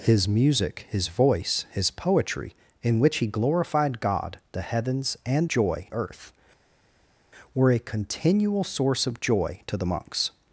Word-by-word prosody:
His 110 -4 +4
music, 115 0 +2
his 95 -7 -1
voice, 85 - +2
his - - 0
poetry - - -1 0.3
in 115 -1 +2
which 155 +4 +4
he 120 - 0
glorified 145 +3 0
God, 100 -4 -2
the - - -6
heavens 130 +3 -2
and 150 +6 +2
joy 120 -10 0
earth, - - -7 1.2
were 130 0 +5
a 120 - +4
continual 175 - 0
source 135 -6 0
of 120 -2 -4
joy 110 -4 -1
to 105 - -5
the 90 - -3
monks. 90 -3 -2
120 Hz, 145 wpm, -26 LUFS, 105-145 Hz, 1.2 s, were